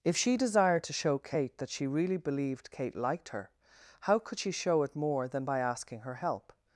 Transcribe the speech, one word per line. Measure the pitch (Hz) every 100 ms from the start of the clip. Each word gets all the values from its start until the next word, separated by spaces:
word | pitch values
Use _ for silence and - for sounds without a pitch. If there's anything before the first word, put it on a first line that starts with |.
If | 165 170
she | 247
desired | 247 254 208 185 170
to | -
show | 147 160 139
Kate | - 156 131 -
that | 135
she | -
really | 139 147 180 185
believed | 151 139 139 131 -
Kate | - 127
liked | - 123 170 -
her, | 104 95 _ _ - - -
how | - 220
could | - -
she | 202
show | 175 180 160
it | 139
more | 147 151 139 127
than | 135
by | 131 135
asking | 123 123 - 113
her | 127 127
help? | 175 107 - _ _